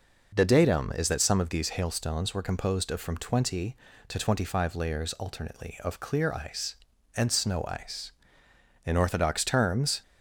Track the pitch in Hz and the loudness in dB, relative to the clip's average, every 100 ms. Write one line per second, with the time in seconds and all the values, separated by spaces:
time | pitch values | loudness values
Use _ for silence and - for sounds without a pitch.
0 | _ _ _ 104 95 131 160 80 64 - | _ _ _ 2 6 8 8 4 0 -2
1 | 85 80 - 98 85 82 78 - 87 - | 0 2 4 4 2 -2 -2 -2 -2 -2
2 | 82 78 95 98 95 92 98 95 - - | -4 -2 -2 -4 -2 -2 0 0 -2 -6
3 | - 85 - 123 127 90 98 - - - | -4 -6 0 0 0 -2 -6 -8 -20 -20
4 | - 95 - 104 90 95 85 85 82 78 | -10 -4 0 0 0 0 0 0 -2 -2
5 | 80 - 95 - 82 - - - - - | -4 -6 -10 -8 -10 -10 -14 -8 -8 -8
6 | - 143 160 - 76 - - - _ _ | -4 -2 -2 -4 -8 -8 -8 -10 _ _
7 | _ - 120 - 104 87 - 50 - - | _ -2 0 2 0 -2 -4 -8 -10 -12
8 | - _ _ _ _ _ _ _ - 82 | -12 _ _ _ _ _ _ _ 0 2
9 | 90 87 80 - - 131 101 101 147 - | 4 4 0 0 0 2 4 2 0 -4
10 | _ _ | _ _